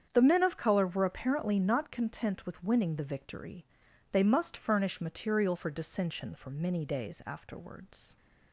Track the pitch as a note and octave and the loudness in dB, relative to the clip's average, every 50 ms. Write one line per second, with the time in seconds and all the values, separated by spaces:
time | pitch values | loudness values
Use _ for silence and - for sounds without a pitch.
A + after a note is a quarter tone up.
0 | _ _ _ A#3+ B3 C#4 E4+ F4+ F4+ F#4 - - - A#3 G#3 G3+ F#3+ F3+ F3 F#3+ | _ _ _ 6 8 8 8 6 4 2 0 0 2 4 4 4 4 2 2 2
1 | F#3+ F3+ - - - B3 C#4 - - G#3 G#3 G3 F#3 F#3+ A3+ C#4 D#4 - - - | 2 2 0 -2 -2 0 0 0 0 0 2 2 2 2 2 0 0 -4 -4 -4
2 | A#3 A3+ - - - G#3+ F#3 - - F3+ - - F3 F#3+ A#3+ A#3+ G#3 E3 D#3 D3 | -4 -4 -2 -2 -2 -2 -2 -4 -8 -10 -10 -6 -2 0 2 2 2 0 -2 -4
3 | D3 C#3 C#3+ C3+ _ - - - - - - F3+ - _ _ _ _ _ _ _ | -4 -6 -6 -8 _ -12 -14 -12 -12 -12 -14 -14 -18 _ _ _ _ _ _ _
4 | _ _ - G3 G3 G#3 A#3 D#4+ F4 - - - - - G#3+ G3+ G3 F#3+ - - | _ _ 2 4 6 6 4 4 2 -2 -10 -8 0 0 2 2 2 -2 -4 -6
5 | E3+ E3 _ - - A3 G#3+ G#3+ G#3 F#3 F3 - - E3 C#3+ E3 D#3 - - - | -8 -8 _ -6 -4 0 2 2 2 2 0 -2 -4 -6 -6 -6 -8 -6 -4 -4
6 | F3+ E3 - - - - D#3+ - - C3 C#3 D3 E3 F3+ F3+ E3+ D3+ C3 D3 C3 | -4 -4 -4 -6 -8 -10 -10 -10 -12 -10 -6 -4 -2 -2 -2 -2 -2 -4 -4 -4
7 | A2+ F2+ - - - - - - - - - - E3+ - - - F#3+ - - - | -4 -8 -10 -12 -12 -12 -12 -12 -12 -14 -14 -14 -14 -14 -16 -16 -18 -18 -18 -18
8 | - - - _ _ _ _ _ _ _ | -18 -20 -20 _ _ _ _ _ _ _